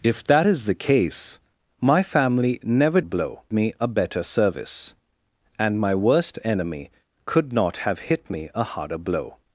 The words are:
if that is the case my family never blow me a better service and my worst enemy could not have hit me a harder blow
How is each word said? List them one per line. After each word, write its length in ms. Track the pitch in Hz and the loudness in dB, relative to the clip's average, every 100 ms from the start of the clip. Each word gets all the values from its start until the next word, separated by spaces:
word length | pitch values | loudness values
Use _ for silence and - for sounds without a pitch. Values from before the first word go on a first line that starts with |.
if 200 | 117 113 | 0 0
that 240 | - 147 190 | 2 4 4
is 180 | 165 | 2
the 100 | 104 | 0
case 640 | 92 - 139 85 - - - _ _ _ _ | -2 2 2 2 -4 -8 -10 _ _ _ _
my 240 | 127 160 | 2 2
family 560 | 190 156 131 123 123 123 | 2 2 2 2 0 -2
never 400 | 107 120 151 180 | 0 2 4 2
blow 400 | 85 90 73 - _ | 0 -4 -4 -8 _
me 220 | 107 110 - | 0 0 -2
a 60 | 120 | -2
better 380 | 107 95 - | 0 -2 -2
service 720 | - - 101 73 57 - - _ _ _ _ _ _ - | -2 2 2 0 -8 -8 -8 _ _ _ _ _ _ -4
and 200 | 110 104 | -2 0
my 140 | 104 | 0
worst 460 | 98 107 147 170 - | 2 2 2 0 -6
enemy 460 | 113 104 85 76 69 _ _ _ - | -4 -2 -4 -8 -12 _ _ _ -2
could 280 | 160 147 | -2 0
not 240 | 120 90 - | 0 0 -2
have 220 | - 95 | -4 -4
hit 280 | - 123 _ | -4 -4 _
me 220 | 82 78 - | -8 -6 -6
a 80 | |
harder 340 | 113 - 78 82 | -4 -6 -6 -6
blow 400 | 90 82 69 - _ | -2 -4 -4 -16 _